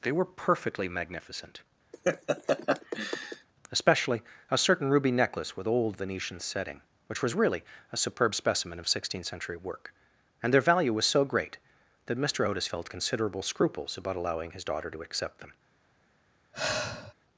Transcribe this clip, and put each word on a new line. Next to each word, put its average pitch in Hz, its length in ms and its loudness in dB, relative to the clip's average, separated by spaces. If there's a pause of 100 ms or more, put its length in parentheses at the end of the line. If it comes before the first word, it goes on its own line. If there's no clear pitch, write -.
They 120 80 2
were 165 140 2
perfectly - 640 0
magnificent, 87 720 -8 (2000)
especially - 520 2 (280)
a 131 80 2
certain 147 320 4
ruby 139 220 6
necklace 120 440 0
with 95 120 -4
old 110 280 2
Venetian 95 440 -6
setting, 82 400 -6 (260)
which - 160 -4
was 127 140 2
really 143 260 2 (300)
a - 40 -6
superb 110 380 2
specimen 87 460 0
of 82 80 -4
sixteenth - 380 -2
century 87 300 -8
work, 87 380 -10 (480)
and 120 100 2
their 131 140 6
value 170 260 6
was 107 140 2
so 143 180 4
great 123 340 -2 (480)
that 120 120 -2
Mister 139 260 0
Otis 101 220 0
felt 85 240 -4
considerable 95 540 -2
scruples - 560 -2
about 92 180 -4
allowing 85 360 -4
his 95 120 -12
daughter 78 300 -4
to 80 100 -10
accept - 380 -6
them. - 140 -18 (1800)